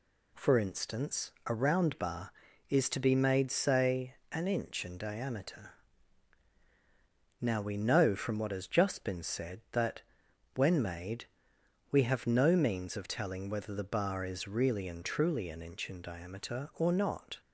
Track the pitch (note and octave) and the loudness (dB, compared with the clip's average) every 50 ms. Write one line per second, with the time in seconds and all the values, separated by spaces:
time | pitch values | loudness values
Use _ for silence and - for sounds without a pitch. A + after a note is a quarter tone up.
0 | _ _ _ _ _ _ _ - - - C3+ A#2 G#2 F#2+ - - - - - A2 | _ _ _ _ _ _ _ -2 4 6 6 6 6 2 -2 -6 -8 -6 -4 -4
1 | C#3 - - - - - _ _ _ - A#2 A2 B2 C#3+ E3 F#3 F3+ D#3 - - | -4 -4 -4 -8 -8 -10 _ _ _ -4 -2 0 2 2 4 4 2 2 2 0
2 | F2+ F2 E2+ E2+ F#2 - _ - - - - _ _ _ C#3 C#3 B2+ - - C3+ | -4 -4 -4 -6 -10 -12 _ -20 -20 -20 -20 _ _ _ 2 2 2 2 -4 2
3 | B2+ C3+ C3 C3 C3 C3+ C3+ C3+ C3+ C3 - - - C#3+ C3 C3 C3 B2+ B2+ B2+ | 2 4 4 4 4 4 4 4 2 0 -2 -2 2 2 4 4 4 2 2 0
4 | B2+ B2+ - _ _ _ - D#3 F3 F#3+ G3+ C#3 E2 - - - - F2+ F2+ F2 | -4 -6 -12 _ _ _ -6 -4 -2 0 0 -2 -2 -4 -8 -8 -8 -8 -8 -6
5 | G#2 G#2+ G#2 A2 B2+ C#3 A#2+ G2+ F#2 - - - G#2+ - - _ _ _ _ _ | -6 -6 -4 -4 -4 -4 -4 -6 -8 -10 -14 -14 -16 -18 -20 _ _ _ _ _
6 | _ _ _ _ _ _ _ _ _ _ _ _ _ _ _ _ _ _ _ _ | _ _ _ _ _ _ _ _ _ _ _ _ _ _ _ _ _ _ _ _
7 | _ _ _ _ _ _ _ _ B2 A#2+ A2+ G#2+ G2+ G#2 G#2 G#2 G#2 A#2 C3+ E3+ | _ _ _ _ _ _ _ _ 0 0 0 0 0 -2 -2 0 2 4 6 6
8 | E3 A#2 G2 - - - A2 G#2+ A2 G2+ G2+ F#2+ - - - E3 F#3+ G3 - - | 6 4 2 0 -2 -4 -2 -2 -2 -4 -4 -6 -8 0 4 4 4 4 0 -6
9 | _ A2+ F#2+ F2 E2 - - - E2+ E2+ F#2 G#2+ _ _ - A#2+ A#2 A2+ - - | _ -4 -4 -4 -6 -6 -6 -6 -6 -8 -10 -12 _ _ 0 0 0 0 -4 -8
10 | _ _ _ _ _ _ _ _ _ _ _ B2+ C3+ D#3+ F3+ D#3 A2+ F#2+ F2 E2+ | _ _ _ _ _ _ _ _ _ _ _ 2 4 4 4 4 2 0 -2 -4
11 | F2 G2 A#2 A#2+ - _ _ _ _ _ _ _ _ _ _ _ _ _ - C#3+ | -4 -6 -6 -6 -8 _ _ _ _ _ _ _ _ _ _ _ _ _ 4 4
12 | B2 A2+ C3 A#2 - A#2+ A#2 B2 C3+ D#3+ F3+ F3+ D3+ A#2+ G2 F#2 F2+ F2+ - G#2 | 4 4 2 0 2 2 4 6 6 6 6 6 4 2 0 -2 -4 -6 -6 -8
13 | F#2+ - - - G#2+ F#2 F#2 F#2 F#2+ G2 G#2 G#2 - - G2+ G2 G2 F#2 - G#2+ | -6 -6 -6 -6 -4 -4 -4 -6 -4 -4 -4 -4 -4 -4 -6 -6 -4 -2 -2 0
14 | G2+ G2 F#2+ F#2+ F#2 F#2 F#2 F2+ - G2 G2+ A2+ C3 C3 A2+ G2+ F#2 F2+ F2 E2+ | 0 0 -2 -2 -2 -4 -4 -6 -8 -4 0 2 2 2 2 0 -4 -4 -6 -6
15 | F2 - - - D3+ F3 D#3+ A#2+ F#2 E2+ D#2 E2 E2 E2+ E2+ - - - F#2+ F2+ | -6 -6 0 0 0 2 2 -2 -4 -4 -6 -8 -10 -10 -8 -8 -8 -8 -8 -10
16 | F2 F2 E2+ E2+ F2 F2+ F#2+ G2 - - B2 B2+ C#3+ - _ - E3 F3 F3 F#3 | -8 -10 -10 -10 -10 -10 -10 -10 -8 -6 -6 -6 -6 -10 _ -2 0 0 2 2
17 | G3+ E3+ F#2+ - - - - - _ _ | 0 0 -2 -6 -8 -14 -16 -16 _ _